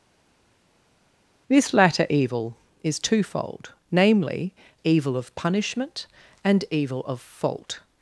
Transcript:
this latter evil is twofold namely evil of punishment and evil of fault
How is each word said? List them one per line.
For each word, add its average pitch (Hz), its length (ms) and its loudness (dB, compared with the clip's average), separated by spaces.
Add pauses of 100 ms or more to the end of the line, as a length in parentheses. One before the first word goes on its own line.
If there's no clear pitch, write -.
(1500)
this 269 240 4
latter 185 380 4
evil 120 460 -2 (300)
is 156 160 -4
twofold - 720 -4 (180)
namely 185 600 2 (320)
evil 143 320 2
of 127 180 -10
punishment 208 720 -4 (380)
and 196 260 4
evil 131 300 -2
of 127 200 -8
fault - 600 -8 (200)